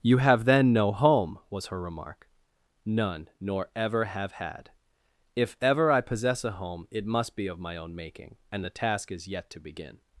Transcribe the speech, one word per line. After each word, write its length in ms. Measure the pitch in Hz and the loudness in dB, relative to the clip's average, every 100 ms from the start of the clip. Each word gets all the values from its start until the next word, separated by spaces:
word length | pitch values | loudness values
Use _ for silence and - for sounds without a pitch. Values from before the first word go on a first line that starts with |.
"You 140 | 117 127 | 6 6
have 280 | 135 120 | 6 6
then 280 | 117 135 131 | 6 6 6
no 180 | 113 101 | 6 4
home?" 460 | 101 147 143 85 - _ | 4 6 6 2 -8 _
was 160 | 98 - | -10 -8
her 120 | 92 | -8
remark. 480 | 87 80 - - _ _ _ _ _ _ 107 | -8 -10 -14 -18 _ _ _ _ _ _ -4
"None, 420 | 110 104 80 82 _ | -2 -2 -6 -14 _
nor 300 | 98 95 - | -4 -4 -4
ever 300 | 113 113 113 | -4 -2 -2
have 260 | 107 95 101 | -2 -6 -8
had. 400 | - 85 80 - _ _ _ _ _ _ | -8 -10 -10 -20 _ _ _ _ _ _
If 220 | - 120 - | -2 -2 0
ever 300 | 131 139 160 | 0 2 4
I 100 | 135 | 2
possess 420 | - 113 123 127 | 0 -2 -2 -2
a 100 | 117 | -6
home, 340 | 92 90 85 87 | -8 -10 -10 -10
it 160 | 110 | -8
must 300 | 104 117 113 | -2 -2 -2
be 100 | - | -6
of 140 | 98 85 | -8 -6
my 180 | 85 85 | -10 -10
own 160 | 82 | -10
making, 440 | 85 82 - - - _ | -12 -14 -16 -20 -20 _
and 140 | 101 | -8
the 60 | 90 | -8
task 400 | - 113 104 - | -4 -2 -2 -6
is 160 | 90 87 | -12 -8
yet 240 | 95 - | -10 -10
to 80 | 85 | -18
begin." 400 | 78 82 73 - _ _ | -16 -14 -16 -18 _ _